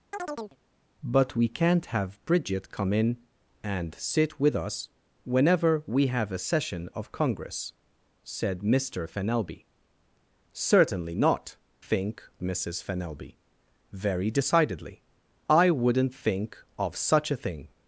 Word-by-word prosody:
"But 130 -1 +2
we 120 0 +3
can't 170 +8 +2
have 100 +1 -4
Bridget 105 - 0
come 100 -1 -2
in 115 +3 +2 0.5
and 90 -6 -4
sit 155 0 0
with 145 +1 +4
us - - -4 0.3
whenever 160 +5 +4
we 135 +2 +2
have 120 -5 -1
a 95 - -4
session 90 - -2
of - - -8
congress," - - -3 0.5
said 95 -1 -4
Mister 120 -5 +1
Fenelby. 100 +5 -3 0.9
"Certainly 85 -3 +3
not!" - - +1 0.2
think 100 +4 -2 0.2
Missus 90 -1 -3
Fenelby, 90 -6 -7 0.5
very 100 +1 -1
decidedly. 150 +5 +1 0.5
"I 175 +4 +7
wouldn't 130 -2 +2
think 105 -3 -2 0.2
of - - -2
such 150 -1 +3
a - - -1
thing!" 80 - -7
115 Hz, 115 wpm, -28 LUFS, 95-140 Hz, 0.9 s, I